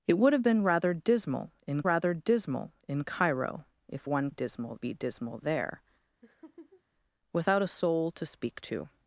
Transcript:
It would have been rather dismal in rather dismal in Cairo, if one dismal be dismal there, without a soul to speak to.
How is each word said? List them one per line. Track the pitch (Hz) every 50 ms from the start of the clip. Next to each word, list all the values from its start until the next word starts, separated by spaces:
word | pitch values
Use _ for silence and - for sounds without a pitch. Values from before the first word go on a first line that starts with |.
| _
It | - 170
would | 185 233 277 294
have | 277
been | 233 240 226 220 202
rather | 185 170 170 - 180 175
dismal | 165 _ - 240 233 - - 131 - - - _ _ _
in | - 143 147 -
rather | 185 170 170 175 180 175
dismal | 165 - - 233 233 - 151 127 - - - _ _ _ -
in | 139 143 143
Cairo, | - - - 180 165 139 127 127 - - 160 - _ _ _ _
if | - - 147 -
one | 139 143 139 139 143
dismal | - - 131 117 - - 117 117 113 -
be | - 123
dismal | 110 - - 123 - - 123 117 113 113
there, | - 147 160 139 90 - - - _ _ _ _ _ _ _ _ - - _ _ - 302 _ - 320 _ - _ _ _ _ _ _ _ _ _ _ _
without | - 170 165 190 196 196
a | 196
soul | 180 - - - 170 165 165 165 165
to | - - -
speak | - - _ - 117 _ -
to. | - - 113 90 - - _ _ _